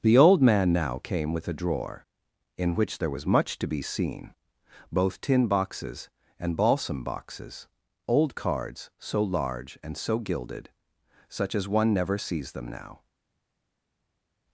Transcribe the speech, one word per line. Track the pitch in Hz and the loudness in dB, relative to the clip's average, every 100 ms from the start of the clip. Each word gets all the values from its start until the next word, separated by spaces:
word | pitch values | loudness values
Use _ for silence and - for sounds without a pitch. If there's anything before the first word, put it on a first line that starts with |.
The | 113 120 | 8 8
old | 160 185 | 8 8
man | 127 104 92 | 6 6 4
now | 85 73 62 | 4 2 -4
came | - 87 76 | -4 -2 0
with | 82 - | -2 -4
a | |
drawer, | 80 87 71 53 52 _ _ _ _ _ - | -4 -2 -2 -4 -10 _ _ _ _ _ -2
in | 90 | 0
which | 87 87 - | 2 -2 0
there | 82 | -4
was | 69 82 | -2 2
much | 123 156 - | 2 2 -4
to | 76 | -4
be | 73 | -4
seen, | - - 85 52 50 - _ _ _ - - | -4 -2 -2 -4 -14 -18 _ _ _ -20 -4
both | 87 95 - | 0 0 -2
"tin | - 131 113 | 0 2 4
boxes" | 98 95 - - 69 - _ _ _ | 0 -2 -8 -10 -10 -16 _ _ _
and | 87 | -4
"balsam | 82 107 143 - 69 | 0 2 2 -2 -6
boxes," | 62 50 - - 57 - - _ _ _ - | -6 -8 -10 -16 -14 -16 -20 _ _ _ 0
old | 123 156 | 0 0
cards, | - 95 69 58 - - _ | -2 -4 -4 -6 -12 -20 _
so | - 107 | -6 -2
large | 104 85 67 62 67 - | 0 0 -2 -6 -12 -14
and | 78 78 | -10 -8
so | - 113 | -4 -4
gilded, | 98 78 60 57 - _ _ _ _ _ _ | -2 -4 -4 -10 -12 _ _ _ _ _ _
such | - 98 | -6 -4
as | 104 98 | -2 0
one | 107 110 | 2 4
never | 98 90 101 | 2 0 -2
sees | - 82 65 | -2 -6 -6
them | - 60 | -10 -10
now. | 55 50 53 _ _ _ _ _ _ _ _ _ _ _ _ _ _ _ | -10 -14 -20 _ _ _ _ _ _ _ _ _ _ _ _ _ _ _